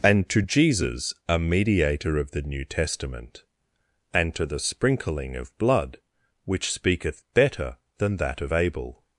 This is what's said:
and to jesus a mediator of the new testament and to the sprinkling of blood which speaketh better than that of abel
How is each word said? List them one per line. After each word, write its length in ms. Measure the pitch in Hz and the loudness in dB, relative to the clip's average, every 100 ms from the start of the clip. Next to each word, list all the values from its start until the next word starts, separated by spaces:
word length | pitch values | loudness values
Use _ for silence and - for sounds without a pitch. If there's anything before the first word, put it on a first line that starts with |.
and 240 | 101 104 92 | 6 4 4
to 120 | 113 | 0
jesus 720 | 101 139 160 104 67 60 - - - | 2 4 4 2 -2 -4 -10 -10 -2
a 100 | 85 | 0
mediator 800 | 82 90 104 95 73 73 80 76 | 2 2 4 4 2 0 0 -2
of 140 | 71 | -2
the 100 | - | -6
new 220 | 73 69 | -6 -8
testament 800 | 69 - 80 - 67 60 58 - _ _ _ _ _ _ _ | -6 -4 -4 -4 -8 -10 -14 -20 _ _ _ _ _ _ _
and 200 | 90 85 - | 0 0 -2
to 100 | 76 | -4
the 140 | 69 | -4
sprinkling 760 | - - 127 131 - 73 65 64 | -6 0 0 0 -2 -6 -6 -10
of 220 | 62 _ | -12 _
blood 400 | 117 127 67 - _ _ _ _ - | 0 0 -2 -12 _ _ _ _ -4
which 260 | 95 - | -2 -2
speaketh 540 | - 95 90 80 - _ | -2 0 0 -2 -8 _
better 440 | - 135 - 65 64 _ _ | 4 4 2 -8 -8 _ _
than 200 | 104 95 | -2 0
that 220 | 69 69 | -4 -4
of 140 | 69 | -2
abel 540 | 82 87 78 60 - _ | 0 0 -2 -10 -14 _